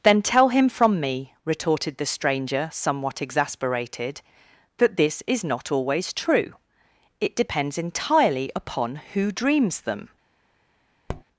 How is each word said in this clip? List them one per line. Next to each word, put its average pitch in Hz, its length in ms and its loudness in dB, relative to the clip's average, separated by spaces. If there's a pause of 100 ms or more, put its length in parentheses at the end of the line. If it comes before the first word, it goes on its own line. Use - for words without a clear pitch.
"Then 208 180 8
tell 254 280 4
him 262 200 4
from 214 300 2
me," 135 340 -4 (120)
retorted 156 520 -2
the 147 80 -4
stranger, 135 680 -2
somewhat 139 500 -4
exasperated, 127 1000 -4 (560)
"that - 220 2
this 151 300 2
is 247 160 -2
not 135 280 -6
always 139 420 -2
true. - 420 0 (680)
It - 140 -4
depends 147 420 -2
entirely 170 800 0
upon 123 420 -6 (160)
who 202 180 0
dreams 254 500 0
them." - 300 -8 (1300)